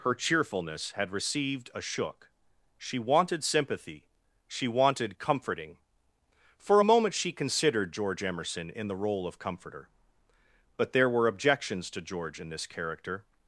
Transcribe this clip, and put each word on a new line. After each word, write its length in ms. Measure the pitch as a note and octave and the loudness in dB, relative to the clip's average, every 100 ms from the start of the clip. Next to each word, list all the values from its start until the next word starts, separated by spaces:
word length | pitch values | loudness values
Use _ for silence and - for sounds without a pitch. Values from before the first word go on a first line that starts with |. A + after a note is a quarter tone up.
Her 120 | B2+ | 0
cheerfulness 760 | A#2+ - D#3+ C#3+ F#2+ E2 D#2+ - | 0 2 2 2 -2 -4 -8 -8
had 200 | - G2 | -4 -4
received 580 | F#2+ - D3 C#3 C3+ A#2+ | -2 -2 -2 -2 -6 -8
a 60 | G2 | -10
shook. 500 | - - E2+ - - _ _ _ _ _ | -6 -4 -4 -6 -20 _ _ _ _ _
She 200 | - B2+ | -6 -4
wanted 460 | A2+ D3+ F3+ E3+ | 4 4 4 -2
sympathy. 640 | - D#3 C#3+ F2+ - D2+ _ _ _ _ _ | 2 2 2 -4 -6 -16 _ _ _ _ _
She 200 | - B2+ | -4 0
wanted 520 | A#2 C3+ C3+ A2+ F#2+ | 4 4 4 -4 -4
comforting. 580 | - C#3+ - F2 D#2 C#2+ _ _ _ _ _ _ _ _ | -2 0 -2 -6 -8 -16 _ _ _ _ _ _ _ _
For 220 | - G3+ | 4 6
a 60 | |
moment 300 | G#3 A#3 G#3+ | 8 6 4
she 200 | - F3+ | -2 -4
considered 580 | - C#3 - D#3 A2+ F#2 | -4 -2 2 2 2 -2
George 320 | F#2 G2+ F#2 | -4 -4 -2
Emerson 460 | G2 E2+ E2 F2+ E2 | -4 -4 -6 -8 -8
in 180 | A#2 G#2+ | -8 -6
the 80 | |
role 320 | F#2+ G#2 G2 F2+ | -4 -2 -2 -4
of 120 | - | -6
comforter; 500 | G2 F2 D#2+ D2 - _ _ _ _ _ _ _ _ - | -8 -8 -12 -16 -20 _ _ _ _ _ _ _ _ -2
but 160 | A#2 | 2
there 160 | C3 B2+ | 4 6
were 180 | A#2+ A#2 | 6 4
objections 600 | G2 C#3+ C3+ - G2 E2+ | 4 2 2 0 -6 -6
to 100 | G2 | -10
George 380 | E2 F2+ D#2+ D2+ | -8 -6 -6 -8
in 100 | E2 | -10
this 160 | D#2+ | -10
character. 600 | - - E2 D#2+ - F#2+ _ _ | -10 -6 -6 -6 -8 -8 _ _